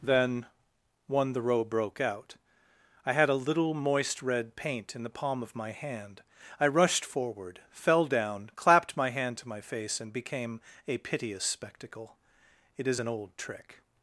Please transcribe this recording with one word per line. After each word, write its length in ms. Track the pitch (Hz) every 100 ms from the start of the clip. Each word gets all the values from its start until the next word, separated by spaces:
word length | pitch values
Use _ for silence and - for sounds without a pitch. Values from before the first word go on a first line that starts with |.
"Then, 440 | 117 131 127 120 117 _ _ _ _ _
one 280 | - 135 135
the 100 | 127
row 200 | 120 120
broke 380 | 113 110 104 -
out, 340 | 127 104 - - _ _ _ _ _ _
I 80 | -
had 160 | 131 147
a 140 | 135
little 320 | 131 156 160
moist 480 | 156 143 143 131 -
red 320 | 131 123 113
paint 400 | - 156 123 101
in 80 | 120
the 100 | 117
palm 300 | - 143 131
of 120 | 113
my 160 | 117 110
hand. 520 | 110 147 117 101 101 _ _ - -
I 60 | 147
rushed 380 | 151 180 -
forward, 560 | - 143 123 104 92 92 -
fell 380 | - - 165 156
down, 420 | 123 107 101 104
clapped 420 | - 180 170 - -
my 140 | 131
hand 260 | 127 127 117
to 120 | 123
my 120 | 104
face, 400 | - 123 107 -
and 100 | 110
became 480 | 117 - 135 117 113 - - -
a 100 | 208
piteous 480 | - - 117 95
spectacle. 720 | - - 104 - 117 110 113 _ _ _ _ _ _ -
It 100 | 131
is 140 | 123
an 100 | 117
old 280 | 113 98 -
trick." 440 | - 101 - - _ _